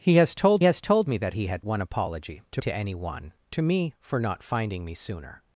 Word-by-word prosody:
He 175 -2 +6
has 170 -2 +8
told 200 -1 +5
has 180 -2 +6
told 215 +1 +3
me 120 - 0
that 90 -3 -3
he 105 0 -3
had 90 -1 -5
one 105 +1 -3
apology 85 -3 -6
to - - -4
to - - -2
any 100 -2 -4
one, 85 -3 -9 0.2
to 165 - -2
me, 170 -1 +1
for 130 -4 -3
not 115 - -3
finding 105 -7 -4
me 85 0 -10
sooner. - - -8
110 Hz, 240 wpm, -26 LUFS, -, 0.2 s, has